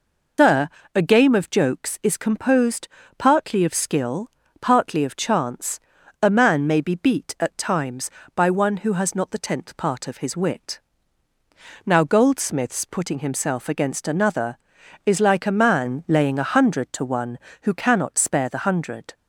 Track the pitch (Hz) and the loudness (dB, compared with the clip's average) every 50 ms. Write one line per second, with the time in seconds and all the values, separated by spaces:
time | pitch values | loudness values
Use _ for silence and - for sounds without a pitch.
0 | _ _ _ _ _ _ _ - 302 226 151 135 143 147 _ - _ _ _ 196 | _ _ _ _ _ _ _ 4 6 6 6 4 0 -4 _ -20 _ _ _ -2
1 | 170 - 214 226 269 285 247 202 175 _ - 202 156 127 - _ - - - - | 2 4 6 6 6 6 4 2 0 _ 0 2 2 2 0 _ -8 -12 -10 -4
2 | - 214 - - - 226 220 - - 247 269 254 247 233 233 - - _ _ - | -2 -4 -4 -2 -2 -4 -4 -2 0 2 2 2 2 0 -2 -6 -12 _ _ -20
3 | - _ _ _ - 262 294 208 _ - - 196 175 160 - - - - - 147 | -20 _ _ _ 4 4 4 4 _ -2 0 0 0 0 0 -4 -4 -2 -2 -2
4 | 127 120 127 175 226 - _ _ _ _ _ _ - - 247 247 - - - 160 | -2 -2 -4 -6 -8 -10 _ _ _ _ _ _ 0 2 2 2 2 0 -2 -2
5 | 143 131 - - - - 220 175 135 120 123 - - - - - _ _ _ _ | -2 -2 -4 -8 -2 0 0 0 0 -4 -8 -8 -10 -10 -10 -10 _ _ _ _
6 | _ - _ _ - 202 202 233 254 226 165 147 143 151 156 156 147 - 175 175 | _ -20 _ _ 0 2 4 4 4 4 4 2 2 2 2 0 0 0 -4 0
7 | - 269 233 147 - - - _ 170 - _ - - - 190 165 139 131 123 127 | 0 0 0 0 -6 -10 -6 _ -4 -4 _ -8 -4 -2 -2 -2 -2 -4 -8 -10
8 | - - _ - - - _ - 175 180 185 190 202 202 208 185 - 220 196 175 | -12 -12 _ -18 -20 -10 _ 0 2 2 2 2 0 0 -2 -2 -2 -2 -2 -2
9 | 190 180 - 190 185 _ - - - - 165 131 - - - - - 156 127 - | -2 -2 -2 -4 -4 _ -6 -10 -6 -6 -6 -6 -8 -14 -12 -6 -6 -4 -4 -6
10 | - 147 123 - 151 127 - 175 190 170 123 - _ - - - _ _ _ _ | -10 -12 -10 -8 -8 -8 -4 -2 -2 -4 -4 -6 _ -16 -16 -16 _ _ _ _
11 | _ _ _ _ _ _ _ _ _ _ _ _ - - - - _ 202 180 165 | _ _ _ _ _ _ _ _ _ _ _ _ -20 -20 -20 -12 _ 2 4 4
12 | 160 143 - 214 240 269 269 - - - 156 143 123 - - - - _ - 196 | 4 4 4 4 4 4 2 -2 -4 -4 -4 -4 -4 -4 -6 -10 -10 _ -6 -8
13 | 175 - 160 135 139 139 131 - - 156 131 123 - - 151 - 151 135 123 - | -6 -6 -6 -6 -6 -6 -6 -4 -4 -4 -4 -4 -4 -6 -4 -2 -2 -4 -4 -6
14 | - 160 151 180 208 214 - - 117 117 117 _ _ _ _ _ - - - _ | -6 -4 -2 0 0 0 0 -2 -4 -4 -6 _ _ _ _ _ -20 -20 -20 _
15 | _ 208 196 170 214 202 196 190 - 208 196 208 226 240 196 143 127 123 123 143 | _ 0 2 4 4 2 2 2 0 -2 0 2 4 4 2 2 0 -4 -6 -6
16 | 165 - 160 151 147 139 135 139 135 - - 262 269 233 170 139 123 _ - - | -2 2 2 2 2 2 0 -2 -4 0 2 4 4 4 2 -2 -6 _ -6 -8
17 | 143 123 131 120 120 120 120 - _ - - _ _ 214 185 - - 247 247 196 | -6 -4 -4 -4 -4 -6 -10 -12 _ -20 -20 _ _ -4 -4 0 0 0 2 2
18 | 143 - _ - - - - 147 131 123 - 135 - 196 185 175 156 - 117 113 | 0 -2 _ -4 -4 0 0 -2 -2 -2 -6 -4 -2 -2 -2 -2 -4 -6 -10 -12
19 | - - - _ _ | -14 -20 -20 _ _